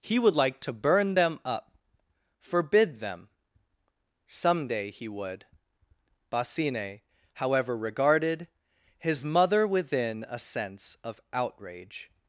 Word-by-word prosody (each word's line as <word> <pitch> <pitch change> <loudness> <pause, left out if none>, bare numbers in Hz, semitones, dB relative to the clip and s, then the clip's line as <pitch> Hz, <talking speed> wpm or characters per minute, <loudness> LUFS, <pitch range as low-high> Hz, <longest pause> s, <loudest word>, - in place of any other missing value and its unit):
He 225 - 0
would 225 -4 +5
like 130 0 +1
to - - -4
burn 190 - +3
them 170 -5 +3
up, - - -6 0.7
forbid 175 - +2
them. 100 -5 -9 1.0
Someday 140 -12 +1
he 115 - -12
would. 100 -3 -9 0.9
Basine, 120 -5 -1 0.3
however 130 -2 0
regarded 155 +9 +1 0.5
his 160 -5 +1
mother 180 +7 +4
within 125 - -1
a 120 - -8
sense 100 -4 -1
of 115 -1 -10
outrage. 100 -8 -7
130 Hz, 105 wpm, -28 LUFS, 110-170 Hz, 1.0 s, would